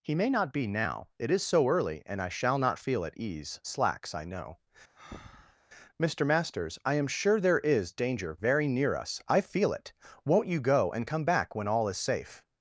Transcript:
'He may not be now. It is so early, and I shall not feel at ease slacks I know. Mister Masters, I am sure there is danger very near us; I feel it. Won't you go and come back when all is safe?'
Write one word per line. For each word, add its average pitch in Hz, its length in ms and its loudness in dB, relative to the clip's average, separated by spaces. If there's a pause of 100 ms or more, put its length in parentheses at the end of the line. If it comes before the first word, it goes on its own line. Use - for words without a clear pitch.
'He 151 120 -2
may 208 160 2
not 202 200 0
be 143 140 -2
now. 98 440 -2 (100)
It 120 100 -2
is 185 140 2
so 156 240 4
early, 123 400 0
and 98 120 -4
I 92 100 -2
shall 127 280 0
not 127 220 2
feel 117 260 -2
at 78 100 -8
ease 82 460 -8
slacks - 540 -2
I 78 80 -6
know. 85 360 -10 (1400)
Mister 156 280 0
Masters, 143 580 0
I 135 120 0
am 143 120 0
sure 208 320 2
there 175 200 4
is 117 340 2
danger 104 440 -2
very 143 300 2
near 127 260 0
us; - 320 -8
I 175 140 4
feel 185 320 0
it. - 220 -8 (320)
Won't 185 220 2
you 170 120 0
go 123 320 2
and 113 160 -4
come 156 180 -2
back 139 300 0
when 104 140 -2
all 110 200 2
is 95 100 -4
safe?' - 480 -6 (160)